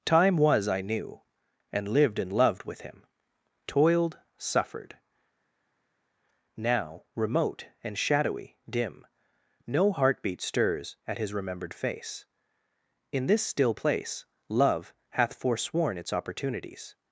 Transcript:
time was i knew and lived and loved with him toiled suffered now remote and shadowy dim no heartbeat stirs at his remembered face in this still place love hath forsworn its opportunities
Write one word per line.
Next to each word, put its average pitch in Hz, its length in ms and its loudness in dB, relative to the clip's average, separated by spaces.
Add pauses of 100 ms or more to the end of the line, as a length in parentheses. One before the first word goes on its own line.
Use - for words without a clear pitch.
time 180 300 4
was 147 320 4
i 95 140 0
knew 101 400 -6 (500)
and 101 160 -4
lived 113 320 4
and 92 140 -2
loved 110 300 2
with - 180 -8
him - 240 -16 (640)
toiled 165 500 2 (180)
suffered - 640 -4 (1600)
now 107 480 -2 (120)
remote 113 500 -2 (160)
and 107 160 -8
shadowy 123 600 -2 (120)
dim 113 340 -4 (640)
no 175 260 2
heartbeat 135 480 2
stirs 90 560 0 (100)
at 110 120 -4
his 104 140 -4
remembered 92 400 -6
face - 540 -8 (840)
in 131 140 -2
this 196 180 2
still 123 320 2
place - 540 -2 (240)
love 107 460 2 (160)
hath - 240 0
forsworn 127 640 -2
its 87 160 -6
opportunities - 840 -6 (160)